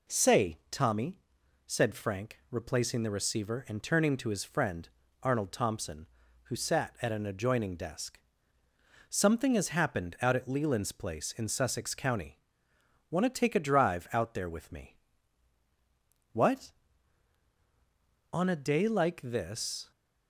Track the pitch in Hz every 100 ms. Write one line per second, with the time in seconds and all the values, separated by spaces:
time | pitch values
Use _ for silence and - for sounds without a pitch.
0 | _ - - 202 92 80 _ - 127 107
1 | 139 - _ _ _ _ - - 127 -
2 | - 95 104 - _ 120 - 127 117 120
3 | 110 101 - 113 101 120 - 107 - 165
4 | 156 135 113 101 - - 113 85 - _
5 | _ _ 131 120 98 - 117 107 - 76
6 | 80 _ _ _ - 120 - 160 117 -
7 | 120 107 104 98 123 127 101 87 85 76
8 | - - _ _ _ _ _ _ _ -
9 | - - 202 233 277 233 - 156 151 107
10 | 87 - 123 127 - 139 156 117 98 -
11 | 95 78 - - 110 - 127 - - -
12 | 139 113 76 _ _ _ _ _ _ _
13 | _ 175 247 - 240 214 143 139 117 87
14 | - 117 113 - 87 82 - 76 - _
15 | _ _ _ _ _ _ _ _ _ _
16 | _ _ _ 107 160 262 - _ _ _
17 | _ _ _ _ _ _ _ _ _ _
18 | _ _ _ 160 185 165 139 147 214 214
19 | 165 175 127 117 85 107 - - - _
20 | _ _